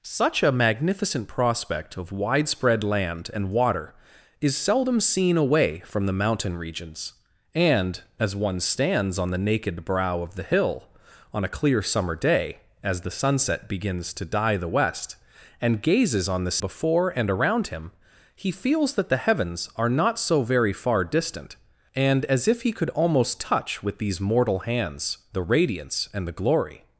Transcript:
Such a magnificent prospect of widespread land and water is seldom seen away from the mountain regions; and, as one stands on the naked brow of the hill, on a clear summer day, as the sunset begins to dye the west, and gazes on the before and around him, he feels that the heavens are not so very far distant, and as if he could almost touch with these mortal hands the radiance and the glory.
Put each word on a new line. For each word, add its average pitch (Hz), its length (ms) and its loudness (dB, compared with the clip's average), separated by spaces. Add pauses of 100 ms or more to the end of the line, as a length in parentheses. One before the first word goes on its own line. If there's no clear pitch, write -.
Such - 380 0
a 156 100 6
magnificent 123 760 0
prospect 117 680 -2
of 87 160 -8
widespread 113 720 2
land 95 520 -2
and 98 160 -2
water 104 420 0 (480)
is 139 160 0
seldom 247 420 2
seen 180 380 2
away 127 440 4
from 101 260 -2
the 95 60 2
mountain 98 440 0
regions; 82 560 -10 (400)
and, 123 480 2 (180)
as 101 160 0
one 98 260 -2
stands 107 580 0
on 90 100 0
the 90 80 -2
naked 98 480 -2
brow 92 360 0
of 87 120 -8
the 104 100 -8
hill, 143 440 0 (480)
on 104 80 0
a 92 120 -4
clear 131 280 2
summer 90 340 -2
day, 90 440 0 (220)
as 92 200 -2
the 87 100 -6
sunset 135 560 0
begins 90 460 -4
to - 100 -8
dye 104 320 0
the 87 140 -4
west, 107 480 -2 (420)
and 117 220 2
gazes 156 480 2
on 92 160 0
the 90 120 -2
before 165 540 0
and 113 180 -2
around 160 380 0
him, 80 260 -10 (420)
he 190 160 -4
feels 294 440 0
that 185 160 0
the 127 80 2
heavens 95 580 0
are 117 140 2
not 190 280 2
so 156 220 2
very 117 320 2
far 104 320 0
distant, - 520 -4 (380)
and 135 300 2
as 135 240 2
if 233 140 2
he 226 100 0
could 156 180 -2
almost 156 480 2
touch - 440 -2
with 101 160 -4
these 98 220 -2
mortal 104 400 2
hands 98 580 -4 (140)
the 95 100 -2
radiance 98 720 0
and 92 120 -2
the 85 60 -6
glory. 95 500 -2 (160)